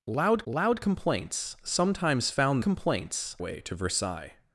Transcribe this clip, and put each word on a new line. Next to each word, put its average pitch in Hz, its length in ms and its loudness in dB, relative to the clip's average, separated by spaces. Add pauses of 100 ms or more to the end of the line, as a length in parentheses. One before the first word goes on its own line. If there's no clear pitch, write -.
Loud 175 400 2
loud 190 340 0
complaints - 840 -2
sometimes 175 680 2
found 139 340 2
complaints - 800 0
way 87 240 -6
to - 120 -6
Versailles. 87 600 -2 (200)